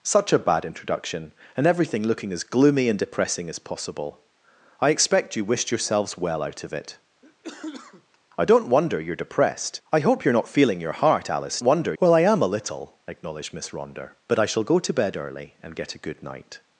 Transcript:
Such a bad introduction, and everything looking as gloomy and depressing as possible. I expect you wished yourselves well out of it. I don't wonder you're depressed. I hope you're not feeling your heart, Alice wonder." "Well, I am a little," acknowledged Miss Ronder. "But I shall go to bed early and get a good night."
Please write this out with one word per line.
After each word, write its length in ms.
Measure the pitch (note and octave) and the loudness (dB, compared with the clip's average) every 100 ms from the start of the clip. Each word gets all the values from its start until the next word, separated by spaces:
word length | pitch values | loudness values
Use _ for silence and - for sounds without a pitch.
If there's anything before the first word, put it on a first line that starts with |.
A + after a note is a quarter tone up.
Such 300 | - G#3 G3+ | 4 2 4
a 60 | C#3+ | 2
bad 260 | - E2 | 4 2
introduction, 640 | E2 D#2+ - E2 - E2 D#2 _ - | 0 -10 -4 -4 -4 -8 -10 _ -10
and 120 | - D3+ | 0 2
everything 400 | F3 D#3 A2+ A2 | 2 0 0 0
looking 240 | A2 G#2 | -2 -4
as 120 | F2 | -6
gloomy 460 | - A#2+ C#3+ C#3 B2 | -2 6 6 6 2
and 80 | G2+ | 2
depressing 520 | G2 - F#2+ - E2+ | -2 -2 -2 -2 -6
as 100 | - | -10
possible. 640 | - F2 - D2+ D2 - _ _ _ _ _ _ | -10 -8 -8 -6 -8 -10 _ _ _ _ _ _
I 100 | C#3 | 0
expect 460 | D3+ - F#3+ - | 2 2 2 0
you 100 | A2+ | -6
wished 240 | G2+ A#2+ - | -2 -2 -2
yourselves 480 | A2+ - G#2 G2 - | -4 0 0 -2 -4
well 240 | E2+ D#2+ | -4 -2
out 220 | D2 - | -4 -8
of 100 | C#2+ | -8
it. 240 | D2 - - _ _ D#4 _ D#4 - D#4 C#4 - E3+ _ _ _ - | -8 -10 -20 _ _ -20 _ -18 -14 -14 -14 -18 -20 _ _ _ -2
I 60 | |
don't 240 | E3+ A#3 B2+ | 4 4 6
wonder 300 | B2+ E3 F2+ | 2 2 -4
you're 160 | D#2+ | -4
depressed. 640 | E2 D#2+ - B2 - - - _ | -8 -4 0 0 0 -10 -12 _
I 60 | D#3 | 0
hope 260 | D3+ B3+ | 2 2
you're 80 | D3 | 2
not 160 | A#2 - | 2 2
feeling 320 | D3 C3 F2+ | 4 4 2
your 120 | E2 | -6
heart, 360 | - D3+ A2+ - | 2 2 2 0
Alice 320 | D2 C#2+ - | -4 -4 0
wonder." 300 | A#2+ E3 A2 D#2+ | 2 2 0 2
"Well, 140 | F3+ | 4
I 80 | E3 | 6
am 200 | F3+ G#3+ | 6 4
a 120 | G2 | 2
little," 480 | G#2 - C#2 C#2+ _ - | 0 -6 -10 -12 _ -16
acknowledged 440 | E2+ E2 D2+ C#2+ | -10 -10 -8 -10
Miss 180 | D#2+ - | -10 -10
Ronder. 400 | D#2+ C#2+ C#2 C2+ _ - | -10 -10 -10 -14 _ 0
"But 100 | A2+ | 2
I 60 | |
shall 180 | G#2 - | 2 0
go 160 | G#2+ F3 | 2 2
to 140 | F3 | 2
bed 240 | D3 G2+ E2+ | 0 0 -2
early 380 | C#2+ C#2 D2 _ | -8 -10 -14 _
and 140 | E2 | -14
get 200 | D#2+ E2+ | -10 -10
a 80 | - | -10
good 200 | D#2+ D2+ | -10 -10
night." 380 | C#2+ C2 - - _ | -10 -12 -14 -20 _